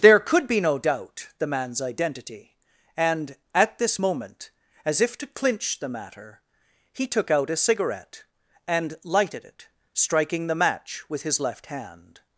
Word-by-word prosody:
There 210 0 +12
could 325 - +2
be 235 -3 +3
no 155 -7 +2
doubt - - -3
the - - -1
man's 130 -4 -3
identity; 130 - -6 0.4
and, 160 -4 0 0.2
at 190 +5 +4
this 230 -4 +1
moment, 190 -1 -3 0.4
as 155 -1 +2
if 240 +1 +2
to 290 - -8
clinch 255 -4 -1
the - - -6
matter, - - -12 0.5
he 265 - -2
took 225 -5 -1
out 150 -1 +3
a 165 - -2
cigarette 225 +8 0 0.4
and 165 -2 -1
lighted 190 +2 +1
it, - - -22 0.3
striking 165 +1 +2
the 160 - 0
match 175 +2 0
with 150 -2 -5
his 155 -4 +1
left - - -4
hand. 85 0 -13
165 Hz, 160 wpm, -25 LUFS, 150-210 Hz, 0.5 s, There